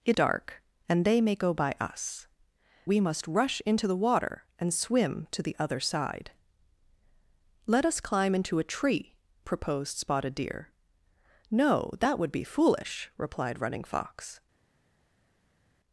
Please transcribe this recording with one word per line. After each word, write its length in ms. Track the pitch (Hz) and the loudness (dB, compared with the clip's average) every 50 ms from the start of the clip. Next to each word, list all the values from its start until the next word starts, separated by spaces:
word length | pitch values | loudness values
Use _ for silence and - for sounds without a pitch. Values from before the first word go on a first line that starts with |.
| _ | _
"It 100 | - | 2
dark, 500 | 233 180 151 - 50 - - - - - _ _ _ _ _ - | 2 4 4 2 2 -2 -4 -12 -20 -20 _ _ _ _ _ 2
and 180 | 175 175 175 | 2 4 6
they 160 | 208 226 240 | 4 4 4
may 140 | 226 214 202 | 4 4 2
go 180 | - 190 180 165 | 2 0 0 2
by 220 | 156 151 139 - - | 2 0 -2 0 -4
us. 460 | - - - - - - - - - _ _ _ _ _ _ _ _ _ _ _ _ | -6 -8 -6 -10 -10 -10 -10 -12 -18 _ _ _ _ _ _ _ _ _ _ _ _
We 140 | 170 202 208 | 2 2 4
must 260 | 196 170 156 - - | 4 2 0 -4 -6
rush 360 | 170 156 208 254 269 - - - | 0 0 2 2 2 -2 -2 0
into 220 | 208 220 214 - | 2 2 2 2
the 80 | 190 185 | 0 0
water, 480 | 180 208 240 247 196 - - - - _ _ _ - | 2 2 2 2 2 0 -2 -8 -10 _ _ _ -4
and 140 | 170 175 170 | -2 -2 -2
swim 540 | - - - 240 254 208 139 - - 160 _ | -2 -2 2 2 4 4 2 0 -6 -8 _
to 100 | - - | -8 -4
the 140 | 160 160 - | -4 -4 -2
other 220 | - 156 147 135 127 | -2 -4 -2 -2 -2
side." 520 | - - - 156 139 - - - - - - _ _ _ _ _ _ _ _ _ _ _ _ _ _ _ _ _ _ _ _ _ _ _ _ _ _ | -2 -2 -2 -2 -2 -4 -6 -8 -12 -16 -20 _ _ _ _ _ _ _ _ _ _ _ _ _ _ _ _ _ _ _ _ _ _ _ _ _ _
"Let 200 | - 220 254 302 | 2 2 4 4
us 140 | 330 320 - | 2 0 -2
climb 360 | - - 214 190 196 196 190 | -4 -2 0 2 2 2 2
into 240 | 185 185 - 175 160 | 2 0 0 0 -2
a 40 | 160 | -2
tree," 520 | - - - - 277 247 - - - _ _ _ _ _ _ _ | -2 -4 0 0 2 2 0 -2 -8 _ _ _ _ _ _ _
proposed 540 | - 180 - - - 147 139 143 - - | -6 -6 -4 -2 -4 -2 -2 -4 -6 -8
Spotted 380 | - - - 143 139 139 135 135 | -8 -4 -2 -2 -2 -2 -4 -4
Deer. 340 | - 139 - - - - _ _ _ _ _ _ _ _ _ _ _ _ _ _ _ _ _ | -4 -6 -6 -6 -10 -12 _ _ _ _ _ _ _ _ _ _ _ _ _ _ _ _ _
"No, 420 | 220 233 285 294 196 - - - - - | 0 2 4 4 4 2 0 -2 -2 0
that 180 | - 269 285 | 0 0 2
would 140 | - 170 147 | 0 -2 -2
be 120 | - - - | -2 -6 -6
foolish," 680 | - - - 320 294 - - - - - - - - _ | -4 2 4 6 6 6 4 -2 -10 -10 -12 -12 -14 _
replied 460 | - - - - - 127 123 120 135 | -8 -8 -6 -4 -4 -4 -4 -2 -4
Running 220 | 127 117 127 127 - | -4 -4 -4 -6 -8
Fox. 580 | - - - - - - - - - - - _ _ _ _ _ _ _ _ _ _ _ _ _ _ _ _ _ _ _ _ _ _ _ _ _ _ _ _ _ _ | -6 -6 -6 -6 -6 -12 -16 -16 -16 -16 -18 _ _ _ _ _ _ _ _ _ _ _ _ _ _ _ _ _ _ _ _ _ _ _ _ _ _ _ _ _ _